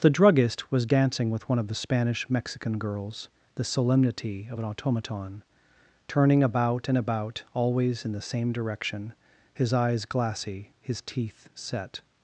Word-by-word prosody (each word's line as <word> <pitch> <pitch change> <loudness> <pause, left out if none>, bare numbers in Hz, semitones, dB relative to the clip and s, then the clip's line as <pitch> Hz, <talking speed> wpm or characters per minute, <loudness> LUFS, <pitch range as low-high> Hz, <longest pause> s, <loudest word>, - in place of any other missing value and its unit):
The 160 - +9
druggist 140 - +5
was 125 -3 +2
dancing 130 -3 +3
with 110 0 -4
one 125 -2 +2
of 110 - -3
the 110 - -5
Spanish 120 -1 0
Mexican 115 -3 -3
girls 105 0 -6 0.2
the - - -3
solemnity 120 -5 +1
of 115 - -8
an 115 - -4
automaton, 105 -3 -4 0.7
turning 140 0 +6
about 120 -1 +1
and 130 - +3
about, 115 -2 -2
always 125 -1 +1
in 110 - -3
the 100 - -7
same 120 +1 -2
direction, 110 -1 -4 0.4
his 130 -1 0
eyes 120 -3 +2
glassy, 110 -5 -4
his 125 -6 -6
teeth 115 -6 -7
set. - - -7
120 Hz, 150 wpm, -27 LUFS, 110-125 Hz, 0.7 s, The